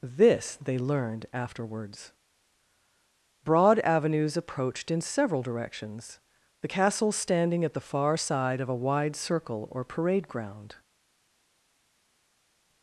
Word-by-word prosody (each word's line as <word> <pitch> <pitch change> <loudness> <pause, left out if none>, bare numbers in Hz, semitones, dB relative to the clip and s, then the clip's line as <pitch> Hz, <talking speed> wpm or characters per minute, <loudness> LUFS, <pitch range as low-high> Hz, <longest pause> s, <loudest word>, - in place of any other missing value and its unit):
This 135 - +4
they 135 -3 -3
learned 125 -5 -3
afterwards. 110 -4 -9 1.3
Broad 180 +8 +7
avenues 155 -1 +2
approached 135 -7 -4
in 165 0 0
several 270 - 0
directions, 115 -2 -8 0.4
the - - -4
castle 200 +3 +2
standing 170 -4 +1
at 160 - -2
the - - -4
far 145 +2 0
side 130 -4 -1
of 135 - -4
a 125 -2 -3
wide 145 +3 0
circle 150 -9 -4
or 130 0 -6
parade 175 +7 -1
ground. 105 -3 -11
140 Hz, 110 wpm, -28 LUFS, 120-165 Hz, 1.3 s, Broad